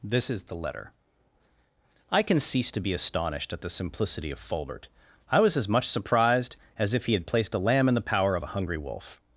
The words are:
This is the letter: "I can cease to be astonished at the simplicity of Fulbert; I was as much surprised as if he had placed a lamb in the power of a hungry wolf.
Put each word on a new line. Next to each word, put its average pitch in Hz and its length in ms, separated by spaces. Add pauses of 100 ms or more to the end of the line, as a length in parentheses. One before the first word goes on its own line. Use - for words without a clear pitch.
This 117 260
is 110 140
the - 120
letter: 71 380 (1160)
"I 208 120
can 190 160
cease - 320
to 107 100
be 92 140
astonished 82 580
at 87 100
the 87 80
simplicity 85 640
of 65 80
Fulbert; 69 480 (420)
I 151 100
was 208 180
as 104 100
much 117 200
surprised 120 680 (220)
as 104 160
if 120 120
he 113 80
had 90 140
placed 113 260
a 101 60
lamb 131 280
in 123 60
the 117 80
power 98 340
of 80 80
a 71 60
hungry 87 300
wolf. 69 420 (160)